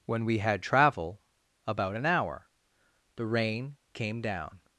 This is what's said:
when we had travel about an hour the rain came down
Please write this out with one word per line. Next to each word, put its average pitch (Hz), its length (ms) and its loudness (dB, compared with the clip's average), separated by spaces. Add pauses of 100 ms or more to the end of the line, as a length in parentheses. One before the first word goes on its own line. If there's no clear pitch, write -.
when 113 200 0
we 113 140 2
had 101 240 0
travel 117 580 2 (460)
about 104 300 -2
an 123 100 -2
hour 131 400 0 (720)
the 117 100 -4
rain 113 500 -2 (160)
came 113 300 -4
down 92 380 -6 (180)